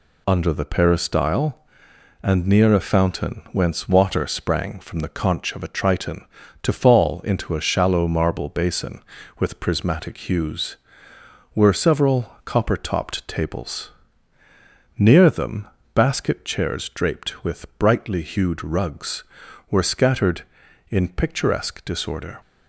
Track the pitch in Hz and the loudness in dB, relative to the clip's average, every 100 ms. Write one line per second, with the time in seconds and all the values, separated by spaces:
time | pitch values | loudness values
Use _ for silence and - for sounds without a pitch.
0 | _ _ - 92 85 76 73 - 87 85 | _ _ 0 0 0 -2 -4 2 2 2
1 | - 82 73 95 151 - _ _ _ _ | 0 -2 0 -2 -4 -6 _ _ _ _
2 | _ _ 104 95 90 104 110 104 - 98 | _ _ 0 0 4 4 6 4 2 2
3 | 95 - - - - - 87 80 - 95 | 2 0 -6 -6 -8 -2 0 -2 2 4
4 | 95 87 71 - - 78 98 - - 82 | 4 0 -4 -6 -2 -2 -4 -12 -8 -6
5 | 78 - 98 82 - - 85 - 98 92 | -6 -2 -2 0 -4 -10 -10 -2 0 0
6 | - - - - - - - - 127 117 | -4 -10 -16 -20 -20 -6 -4 2 4 4
7 | 80 80 - 95 - 80 - - 92 90 | 2 -4 -4 -4 -2 -4 -2 0 2 2
8 | 85 82 85 85 76 - 87 - - - | 2 2 0 -2 -6 -2 -2 -4 -10 -14
9 | _ - - - - - - 80 87 80 | _ -20 -20 -6 -6 -4 -4 -2 -4 -4
10 | 78 - - 90 78 - - - _ - | -8 -12 -4 -2 -2 -6 -10 -12 _ -20
11 | - - - - _ - 104 95 170 147 | -20 -20 -20 -20 _ 4 4 4 0 2
12 | 139 131 113 - - 120 - 95 - 87 | 2 0 -4 -14 -2 -2 0 -4 -2 -4
13 | - - - - 78 - - - - _ | -4 -10 -8 -6 -4 -6 -10 -14 -14 _
14 | _ _ _ _ _ _ _ _ _ - | _ _ _ _ _ _ _ _ _ 2
15 | 107 156 185 - 60 104 - _ _ - | 6 8 8 4 -4 -6 -10 _ _ 2
16 | 127 - - - - - 80 - - - | 2 0 -4 -6 -6 -4 -2 -4 -8 -4
17 | 85 67 - - 90 - - _ 104 113 | -2 -2 -10 -8 -8 -8 -14 _ 2 2
18 | - 92 82 - 90 82 78 85 90 69 | -2 -6 -4 -2 -2 -2 -4 -2 -2 -6
19 | - - - - - - _ 98 90 - | -12 -12 -14 -20 -20 -20 _ 0 0 2
20 | 127 127 95 85 - _ _ _ _ 101 | 2 4 0 0 -10 _ _ _ _ -2
21 | 90 - 160 - 160 - - - - 87 | 0 0 -2 0 -2 -2 -6 -12 -8 -6
22 | - 78 85 - _ _ | -6 -8 -10 -16 _ _